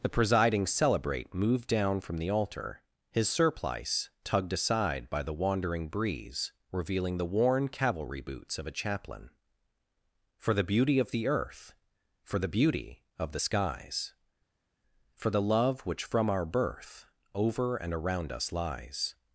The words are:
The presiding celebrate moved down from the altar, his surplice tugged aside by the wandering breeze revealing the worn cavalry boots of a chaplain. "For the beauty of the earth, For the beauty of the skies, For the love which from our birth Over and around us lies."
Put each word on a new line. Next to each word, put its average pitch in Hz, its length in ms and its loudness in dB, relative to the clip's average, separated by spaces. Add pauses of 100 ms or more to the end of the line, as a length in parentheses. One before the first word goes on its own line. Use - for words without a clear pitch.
The - 80 0
presiding 110 560 4
celebrate 73 640 0
moved 117 360 2
down 98 340 2
from 87 160 -4
the 82 140 -2
altar, - 500 -2 (300)
his 113 180 2
surplice 65 800 0 (140)
tugged 92 280 0
aside 90 600 0
by 73 100 -2
the 73 120 -4
wandering 87 560 0
breeze 98 640 -4 (180)
revealing 92 460 -2
the 87 80 0
worn 123 420 2
cavalry 78 540 -2
boots 65 360 -10
of 76 80 -6
a 78 60 -4
chaplain. 60 580 -6 (1080)
"For - 160 2
the 101 100 4
beauty 123 360 4
of 123 120 0
the 113 160 -2
earth, - 460 -4 (500)
For - 160 -2
the 90 80 0
beauty 82 560 0 (160)
of 78 120 -2
the 76 80 -4
skies, - 760 -2 (1000)
For - 140 -4
the 101 140 2
love 117 400 2
which 85 220 -4
from 110 260 2
our 92 160 0
birth - 580 -4 (300)
Over 113 420 0
and 85 160 -4
around 82 400 -2
us - 180 -6
lies." 69 680 -4 (180)